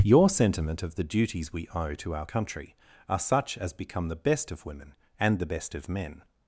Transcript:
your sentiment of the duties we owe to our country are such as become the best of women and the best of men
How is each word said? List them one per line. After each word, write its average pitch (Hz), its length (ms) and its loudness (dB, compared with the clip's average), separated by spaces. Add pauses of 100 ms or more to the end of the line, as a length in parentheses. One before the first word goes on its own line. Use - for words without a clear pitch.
your 139 260 10
sentiment 85 520 2
of 82 140 -6
the 92 80 -2
duties 90 500 -2
we 82 220 -6
owe 80 200 -2
to 80 200 -6
our 76 100 -6
country 80 540 -6 (320)
are 95 100 0
such - 380 -2
as 90 160 -6
become 87 340 -4
the 80 80 -4
best 143 340 0
of - 160 -12
women 71 300 -14 (240)
and 107 200 4
the 87 60 0
best 80 300 -6
of 73 140 -8
men 90 340 -6 (240)